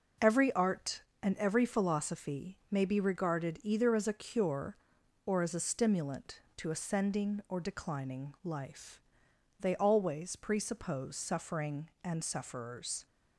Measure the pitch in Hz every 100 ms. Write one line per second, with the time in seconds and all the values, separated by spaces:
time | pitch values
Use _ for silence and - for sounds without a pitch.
0 | _ _ 220 233 269 - 185 - - -
1 | _ _ 202 190 208 220 247 - 185 151
2 | - 170 - 143 175 - _ 202 190 208
3 | 196 180 185 165 170 160 208 214 240 220
4 | 208 208 - 240 180 139 156 - _ _
5 | _ _ - 185 170 170 - - 226 190
6 | 143 135 - - _ - 160 160 - 202
7 | 202 202 202 208 - 185 170 - - 143
8 | 135 131 143 - 180 151 135 - - -
9 | _ _ _ _ _ _ 185 180 202 220
10 | 180 147 175 - - 214 - 226 - 139
11 | 131 143 - 165 - 165 147 143 160 _
12 | 180 165 - 143 - 131 117 123 - -
13 | - _ _